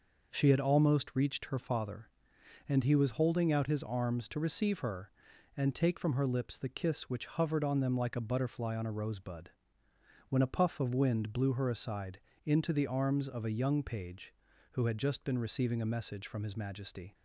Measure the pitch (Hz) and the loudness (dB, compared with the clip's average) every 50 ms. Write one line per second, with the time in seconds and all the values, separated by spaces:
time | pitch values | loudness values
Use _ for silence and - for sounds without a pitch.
0 | _ _ _ _ _ _ - - - 143 135 131 123 139 143 147 151 147 151 143 | _ _ _ _ _ _ -2 4 6 6 6 6 4 4 6 6 8 6 6 4
1 | - - _ 131 139 143 - - - - 143 123 - - 127 113 110 101 95 110 | 2 -2 _ 0 0 0 -2 -6 -6 -6 -6 -6 -2 0 0 0 0 -4 -8 -12
2 | 113 _ _ _ _ _ _ _ _ - - - _ - 143 135 110 135 147 143 | -14 _ _ _ _ _ _ _ _ -20 -20 -20 _ 0 0 2 4 4 4 4
3 | 139 131 - - 160 165 165 175 175 165 147 147 139 - 151 139 135 - 123 123 | 4 2 2 2 2 2 4 2 2 2 2 2 2 0 0 -2 -2 -4 -2 -2
4 | 123 120 120 120 117 - - 147 156 160 - - 214 208 202 - - 117 98 90 | 0 0 0 -2 -4 -4 -4 -4 -2 -2 -2 0 0 0 0 -2 -4 -4 -4 -6
5 | 92 - _ _ _ - - - _ _ _ - 139 139 131 - 165 175 175 - | -10 -14 _ _ _ -20 -20 -20 _ _ _ 0 0 0 2 2 0 0 0 0
6 | - 165 131 131 143 131 123 123 120 - - - - 131 _ - - 170 147 - | -2 0 0 2 0 0 0 -2 -2 -4 -10 -8 -8 -8 _ -2 -2 -2 -2 -2
7 | - _ 127 117 - - - - 165 151 156 156 147 143 143 139 135 127 127 123 | -4 _ -6 -6 -6 -6 -2 -2 0 0 0 0 0 2 2 2 2 2 2 0
8 | 120 120 - 123 117 107 123 127 131 123 - - 117 113 113 113 113 113 104 107 | 0 -2 -2 -4 -2 -2 0 0 0 -2 -4 -4 -4 -2 -2 -2 -2 -4 -2 -2
9 | 107 110 110 95 - 98 87 82 85 - _ _ _ _ _ _ _ _ _ _ | -2 -4 -4 -6 -8 -10 -12 -12 -12 -16 _ _ _ _ _ _ _ _ _ _
10 | _ _ - - _ _ 131 131 135 127 - - 185 170 - - 139 123 123 127 | _ _ -20 -20 _ _ 2 2 2 2 2 2 2 2 2 -2 -2 0 2 2
11 | 139 131 120 110 110 107 107 123 131 135 123 123 135 127 117 - - 123 107 101 | 2 2 2 2 0 -2 0 0 2 2 2 0 0 -2 -2 -2 -4 -6 -6 -6
12 | 98 95 92 - _ _ _ _ _ 156 147 160 151 - 156 143 143 - 127 131 | -6 -8 -12 -14 _ _ _ _ _ 2 2 2 2 2 0 0 0 0 0 0
13 | 135 135 139 143 135 135 123 120 110 113 110 113 127 139 147 147 139 - 123 104 | 2 2 2 0 -2 -2 -6 -4 -2 -2 0 0 2 2 2 0 0 -2 -6 -6
14 | 90 87 92 95 - - _ _ _ _ _ _ _ _ _ 127 120 117 110 110 | -6 -8 -10 -14 -16 -20 _ _ _ _ _ _ _ _ _ 0 0 0 0 0
15 | 135 143 135 - _ 139 127 123 117 110 - - 127 117 120 117 113 110 117 117 | -2 -2 -2 -2 _ -2 0 0 0 -2 0 0 0 0 0 0 0 0 -2 -2
16 | - - - 101 - - - 107 104 107 95 113 104 101 98 101 98 - - 98 | -4 -6 -8 -10 -10 -8 -6 -4 -4 -4 -4 -4 -6 -6 -8 -8 -10 -10 -10 -10
17 | 87 98 _ _ | -12 -12 _ _